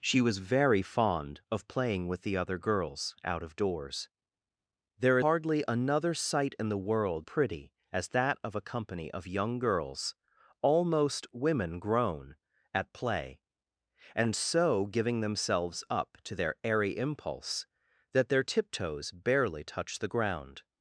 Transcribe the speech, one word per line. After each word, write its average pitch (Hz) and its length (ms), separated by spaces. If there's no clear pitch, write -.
She - 160
was 117 200
very 117 420
fond 85 600
of 107 160
playing 107 400
with 90 160
the 101 120
other 92 220
girls 87 680
out 85 200
of 80 120
doors. 80 540
There 127 240
hardly 156 460
another 143 480
sight 143 440
in 110 100
the 101 140
world 98 440
pretty 80 520
as 92 160
that 131 360
of 104 100
a 104 60
company 95 500
of 87 160
young 101 320
girls, 87 560
almost 156 720
women 120 480
grown, 90 560
at 95 200
play, 78 480
and 113 220
so 143 500
giving 113 340
themselves 101 680
up - 340
to 104 120
their 82 260
airy 110 340
impulse 117 680
that 131 160
their 135 160
tiptoes 82 680
barely 95 520
touch - 360
the 107 80
ground. 87 560